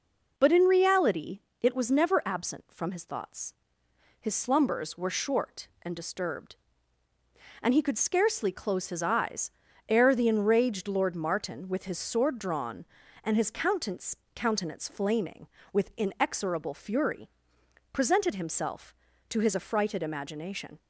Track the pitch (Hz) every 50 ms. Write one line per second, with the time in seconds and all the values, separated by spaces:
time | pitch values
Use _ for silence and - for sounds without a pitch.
0 | _ _ _ _ _ _ _ _ 269 294 330 359 370 370 370 370 370 381 392 381
1 | 349 240 175 165 147 - 190 202 _ _ _ _ - 254 240 254 240 220 269 285
2 | 320 330 381 359 - 196 190 170 170 - - - _ _ _ - 170 175 180 170
3 | - _ 147 120 76 _ - - - - _ _ _ _ _ _ _ _ _ _
4 | _ _ _ _ - 220 - - - - 262 311 285 - 170 104 139 - - -
5 | 175 185 - - - - 277 220 - _ _ - - _ _ _ - 175 175 165
6 | 165 - - - 180 170 139 - - _ - _ _ _ _ _ _ _ _ _
7 | _ _ _ _ _ _ _ _ - - - - - 240 247 302 294 - 226 -
8 | - - - 359 403 440 427 - 233 190 190 - - 220 190 185 185 - 180 165
9 | 170 175 220 226 - - - - - - _ _ _ _ _ - _ - 220 233
10 | 247 269 269 226 240 226 220 214 202 214 226 226 247 254 208 185 - 202 196 190
11 | 190 185 170 170 156 156 175 208 - - 127 120 190 185 185 185 - 196 175 -
12 | - - - 226 247 302 269 220 - 185 165 147 123 117 107 90 - _ _ -
13 | - - - - - 220 214 220 220 - - - - 349 415 339 - 208 180 -
14 | - - - _ _ _ _ - 220 226 220 202 185 160 143 - - - - -
15 | 196 202 226 233 190 147 - - - _ _ - - - - 202 190 - - -
16 | 156 196 - _ 196 - - - - 190 175 160 151 156 147 - - - 202 269
17 | 302 294 - - 107 _ _ _ _ _ _ _ _ _ _ _ _ _ - -
18 | 262 226 349 415 392 349 208 190 175 160 - - 170 147 - - - - _ _
19 | _ _ _ _ _ _ - 226 208 220 180 190 - - - 214 208 208 - 185
20 | 165 156 156 143 143 - 156 151 160 185 196 - - - - - _